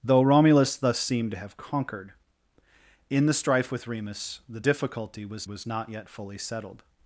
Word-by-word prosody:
Though 130 Hz, +2 st, +6 dB
Romulus 140 Hz, 0 st, +7 dB
thus 125 Hz, -4 st, +1 dB
seemed 115 Hz, -4 st, -1 dB
to 115 Hz, -, -7 dB
have 100 Hz, -1 st, -14 dB
conquered, 110 Hz, -9 st, -6 dB, 1.0 s
in 140 Hz, +1 st, +3 dB
the 155 Hz, -, +4 dB
strife 130 Hz, -3 st, +1 dB
with 125 Hz, -2 st, -7 dB
Remus, 105 Hz, -3 st, -8 dB
the 115 Hz, -2 st, -12 dB
difficulty 120 Hz, -5 st, -2 dB
was 100 Hz, -1 st, -10 dB
was 100 Hz, +2 st, -11 dB
not 110 Hz, 0 st, -5 dB
yet 110 Hz, -1 st, -12 dB
fully 100 Hz, -2 st, -13 dB
settled. 110 Hz, -4 st, -9 dB
115 Hz, 170 wpm, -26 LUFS, 105-135 Hz, 1.0 s, Romulus